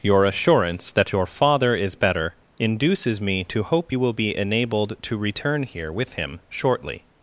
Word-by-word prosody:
Your 100 -1 +5
assurance 90 -3 +2
that 100 - +2
your 95 -3 0
father 130 +4 +3
is 100 -4 -2
better 85 -5 +1 0.2
induces 115 - +1
me 95 -2 0
to 110 +4 -2
hope 165 +4 -1
you 130 - 0
will 125 -2 +1
be 110 -1 -1
enabled 110 +1 0
to 115 - -4
return 125 +8 -2
here 85 -11 -8
with 125 +8 -4
him 80 -5 -6
shortly. - - -2
105 Hz, 175 wpm, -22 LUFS, 95-125 Hz, 0.2 s, Your